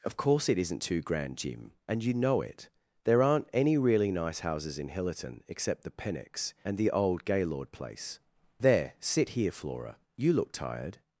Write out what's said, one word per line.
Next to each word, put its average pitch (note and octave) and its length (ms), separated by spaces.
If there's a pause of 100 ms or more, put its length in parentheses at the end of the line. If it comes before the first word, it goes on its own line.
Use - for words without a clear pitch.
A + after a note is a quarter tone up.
"Of - 140
course D3 320
it A2 80
isn't F2 240
too E2+ 200
grand, C#2+ 360
Jim, A#1 360 (140)
and A2+ 160
you B2 100
know B2 280
it. - 280 (340)
There A#2 180
aren't C#3+ 320
any D3 240
really A2 340
nice E2 280
houses D#2 400
in C#2+ 100
Hillerton D#2 580
except - 360
the - 80
Pennocks' - 640 (120)
and G2+ 120
the G#2+ 140
old F#2 320
Gaylord E2 480
place. - 480 (400)
There, G#2 400
sit - 300
here, G#2 220
Flora. B1 460 (180)
You D#3 180
look - 180
tired." B1+ 500 (180)